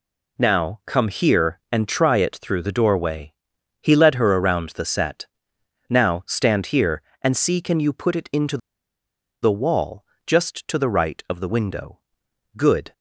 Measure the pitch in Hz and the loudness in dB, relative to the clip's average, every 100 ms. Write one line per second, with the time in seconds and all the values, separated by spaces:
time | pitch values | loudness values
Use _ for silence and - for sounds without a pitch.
0 | _ _ _ - 120 95 80 110 - 135 | _ _ _ -2 2 2 -2 -8 -4 -2
1 | 110 - 165 98 82 - _ 117 107 - | -2 0 2 2 2 -4 _ -2 -2 0
2 | 156 117 92 - - 95 90 98 110 95 | 2 2 0 -4 -6 -4 -2 0 2 2
3 | 82 78 76 _ _ _ _ _ - 147 | -2 -6 -14 _ _ _ _ _ 2 6
4 | 156 131 110 95 92 87 82 - 82 - | 4 4 2 2 2 0 -4 -8 -6 -4
5 | 78 - - _ _ _ _ _ _ 123 | -4 -6 -20 _ _ _ _ _ _ 0
6 | 104 87 - - 123 104 92 147 90 78 | 2 -2 -6 -2 0 0 0 0 0 -2
7 | _ _ 131 127 - 180 175 165 147 139 | _ _ -2 -2 -2 -2 -2 -2 -2 -2
8 | 180 170 - 147 147 139 _ _ _ _ | -4 -4 -4 -4 -2 -6 _ _ _ _
9 | _ _ _ _ 113 101 143 135 73 - | _ _ _ _ 0 0 0 -2 -2 -10
10 | _ _ - 165 165 - - 147 131 95 | _ _ 0 0 0 -12 -8 -2 0 0
11 | 80 71 - 90 90 92 104 78 71 - | 0 -4 -8 -6 -2 -2 -2 -6 -12 -20
12 | _ _ _ _ _ 104 143 85 - _ | _ _ _ _ _ 0 2 2 -2 _